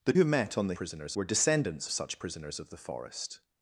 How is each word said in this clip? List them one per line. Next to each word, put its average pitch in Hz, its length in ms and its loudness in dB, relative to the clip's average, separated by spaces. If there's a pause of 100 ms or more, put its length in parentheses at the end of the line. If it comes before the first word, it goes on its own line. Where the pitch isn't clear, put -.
The - 80 4
who 185 100 8
met 147 320 2
on 101 120 2
the 90 60 0
prisoners 82 420 -8
were 98 100 0
descendants 107 680 2
such - 280 -4
prisoners 80 420 -8
of 78 120 -12
the 82 80 -14
forest. - 640 -10 (220)